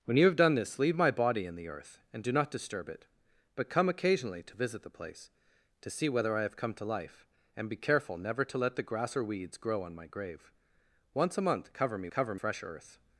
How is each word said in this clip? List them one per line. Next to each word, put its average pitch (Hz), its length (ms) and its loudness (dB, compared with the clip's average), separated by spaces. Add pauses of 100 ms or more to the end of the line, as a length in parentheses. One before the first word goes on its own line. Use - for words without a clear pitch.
When 120 120 4
you 160 80 10
have 185 100 8
done 160 200 8
this, 110 240 -2
leave 160 160 4
my 165 160 6
body 120 340 2
in 85 100 -8
the 85 120 -8
earth, 76 320 -12 (120)
and 113 120 -8
do 120 80 0
not 143 180 2
disturb 95 400 -8
it, - 160 -12 (500)
but 131 140 -4
come 185 180 2
occasionally 170 560 0
to - 120 -20
visit 113 260 -4
the - 80 -16
place, - 400 -14 (520)
to - 100 -10
see 156 180 -2
whether 110 260 2
I 107 60 0
have 104 140 -4
come 117 200 -4
to 107 100 -10
life, 101 420 -6 (280)
and 113 140 -6
be 107 60 -4
careful 139 420 0
never 113 260 -2
to - 140 -4
let 127 200 0
the 127 60 -4
grass 113 320 -4
or 131 80 0
weeds 98 340 -6
grow 110 260 -2
on 87 100 -10
my 82 140 -14
grave. 90 460 -10 (600)
Once 175 240 0
a 208 40 0
month 160 320 0
cover 113 260 0
me 90 100 -6
cover 113 260 0
fresh 101 320 -4
earth. - 360 -14 (200)